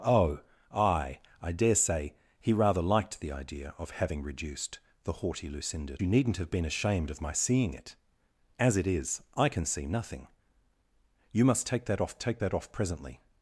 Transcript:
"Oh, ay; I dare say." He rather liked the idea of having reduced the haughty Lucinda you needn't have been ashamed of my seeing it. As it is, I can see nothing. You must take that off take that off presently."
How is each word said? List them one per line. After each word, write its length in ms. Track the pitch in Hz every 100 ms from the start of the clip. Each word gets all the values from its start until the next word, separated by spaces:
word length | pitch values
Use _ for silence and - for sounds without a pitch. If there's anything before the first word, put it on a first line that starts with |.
"Oh, 380 | 113 120 82 73 - _ _
ay; 480 | - 104 82 67 67 _ -
I 100 | 82
dare 240 | 87 113
say." 400 | 104 - 82 73 _ _ _
He 140 | -
rather 280 | 110 104 92
liked 380 | 85 107 95 -
the 120 | 76
idea 440 | 69 69 71 71 -
of 140 | 82
having 320 | - 87 78
reduced 560 | 71 71 76 69 - - _ _
the 100 | -
haughty 340 | - 92 78 73
Lucinda 500 | 71 - 82 71 69
you 80 | 92
needn't 300 | 117 123 95
have 140 | 82
been 140 | 92
ashamed 460 | 80 - 104 98 73
of 100 | 71
my 120 | 73
seeing 400 | - - 127 107
it. 240 | - - - _ _ _ _ _ -
As 180 | 123 98
it 100 | 92
is, 360 | 87 65 - - -
I 120 | 139
can 160 | -
see 220 | 80 - 71
nothing. 420 | 113 - 65 64 _ _ _ _ _ _ _ _ _ _
You 120 | 107
must 220 | 131 117 -
take 180 | 120 -
that 140 | 98
off 180 | 87 -
take 180 | - 113
that 140 | 98
off 180 | 87 -
presently." 500 | - 98 82 69 62 _ _